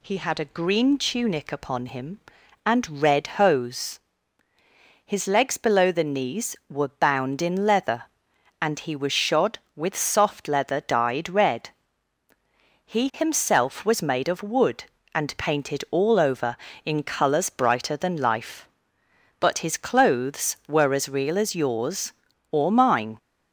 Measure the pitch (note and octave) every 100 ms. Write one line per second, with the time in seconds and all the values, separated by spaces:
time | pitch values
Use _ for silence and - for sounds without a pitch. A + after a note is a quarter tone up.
0 | - G3 E3+ D#3 D3+ - E3+ G#3 C4 C#4+
1 | - A#3+ A#3+ D#3 - C#3+ - B2 B2 B2+
2 | C3+ G#3 - _ _ _ G#3+ B3 A#3 C#3+
3 | D3+ C#3+ - - G3+ C#3 A#2+ B2 - -
4 | _ _ _ _ _ _ _ _ _ _
5 | _ G3+ G3 G#3 C4 - A#3 G3 F#3 E3+
6 | D#3 C#3 B2+ F3+ - - _ C#3+ C#3 _
7 | D3+ C3+ C3 C#3 E3+ F#3 G#3 G3+ - A#2+
8 | - _ _ _ _ _ D#3 D3 - D3
9 | C#3 - - D#3 G#3 - _ - E3+ -
10 | - A3 G#3 - - C#3+ C3+ C#3 - A#2+
11 | A#2 C3 E3 F#3+ F#3+ A#2 - _ _ _
12 | _ _ _ _ _ _ _ _ _ A3
13 | C4 - D#4+ D4 - D#3+ B2+ - G#3 A#2
14 | C#3 B2+ C3+ F3+ G#2 B3+ E3+ A#2 - _
15 | _ D#3+ D3 - - D3 - C#3+ - E3
16 | G#3+ G#3+ D3 B2+ A#2+ B2 - - - D3+
17 | C#3+ - C#3+ D3 F#3+ - B2 B2 - D3
18 | F#3 E3 B2+ A2+ - - - _ _ _
19 | _ _ _ _ F3+ - E3 - - B3
20 | C4 B2 C3 C#3+ - - - D3+ C#3+ C#3
21 | - C#3 C3+ F3+ G#3+ F3 C#3+ A2+ B2+ G3
22 | - _ _ _ _ D3+ D#3 A#3 B3+ C#3
23 | A2 A2 _ _ _